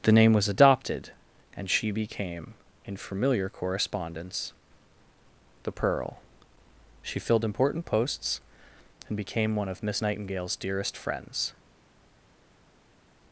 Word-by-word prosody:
The 110 - +6
name 110 0 +9
was 105 -1 +4
adopted, 135 +5 +6 0.5
and 95 -2 -7
she 110 +3 +3
became 100 -6 -5 0.3
in 100 - -7
familiar 100 0 0
correspondence 90 -2 -3 1.1
"The - - -5
Pearl." - - -2 0.8
She - - -4
filled 115 -1 +2
important 135 +10 0
posts, 115 +6 0 0.7
and 105 - -4
became 110 +2 -1
one 105 -2 -1
of 95 - -8
Miss 105 +1 -1
Nightingale's 100 -4 -2
dearest 95 +1 -3
friends. - - -3
105 Hz, 110 wpm, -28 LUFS, 95-110 Hz, 1.1 s, name